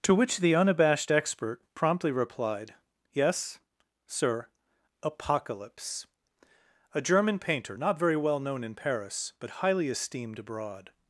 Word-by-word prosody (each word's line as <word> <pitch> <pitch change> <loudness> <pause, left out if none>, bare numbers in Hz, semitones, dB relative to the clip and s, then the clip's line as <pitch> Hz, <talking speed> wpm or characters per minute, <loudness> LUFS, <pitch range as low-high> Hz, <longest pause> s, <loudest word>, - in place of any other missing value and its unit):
To 195 - +7
which 250 +2 +3
the 170 -2 +6
unabashed 165 -5 +5
expert 150 -7 +1
promptly 165 -1 +2
replied: 115 -4 -3 0.4
"Yes, - - +1 0.5
sir, 115 0 -1 0.5
Apocalypse; 145 -8 -4 0.9
a - - 0
German 200 +3 +4
painter 165 - -2
not 205 -2 0
very 165 -1 +3
well 150 -1 +1
known 135 -2 -4
in 110 -1 -9
Paris 115 -7 -3
but - - -10
highly 185 -5 +2
esteemed 120 -3 -5
abroad." 105 -4 -10
150 Hz, 125 wpm, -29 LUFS, 115-175 Hz, 0.9 s, To